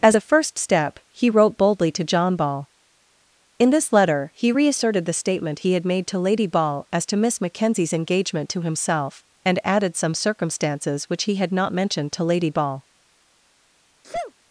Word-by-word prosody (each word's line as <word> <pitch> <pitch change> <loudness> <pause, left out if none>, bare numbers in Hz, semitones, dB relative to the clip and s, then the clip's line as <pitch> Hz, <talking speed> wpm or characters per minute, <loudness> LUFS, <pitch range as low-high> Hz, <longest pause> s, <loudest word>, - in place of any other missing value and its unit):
As 220 0 +9
a 220 - +5
first 305 +7 +2
step, - - 0
he 245 - +1
wrote 215 0 +5
boldly 195 -4 +3
to 175 +1 -3
John 180 +3 +1
Ball. 140 -3 -3 0.9
In 245 +2 +6
this 310 +1 +2
letter 160 -9 +3
he 240 0 +1
reasserted 240 - +2
the 170 - -2
statement 165 -3 -3
he 185 -1 +2
had 180 0 -2
made 185 0 -1
to 190 - -3
Lady 210 +4 +1
Ball 155 -5 -1
as 170 -1 -1
to 205 - -2
Miss 230 +2 +1
Mackenzie's 185 -1 -1
engagement 170 -1 -1
to 180 -3 -4
himself, 160 -3 -2 0.2
and 185 +1 +2
added 195 -3 +1
some 165 -1 -1
circumstances 155 -6 -2
which 175 +2 -3
he 205 -2 -1
had 190 -1 -2
not 190 +1 0
mentioned 180 -5 -2
to 170 - -3
Lady 170 -1 +1
Ball. 140 -3 -3
180 Hz, 175 wpm, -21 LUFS, 160-205 Hz, 0.9 s, As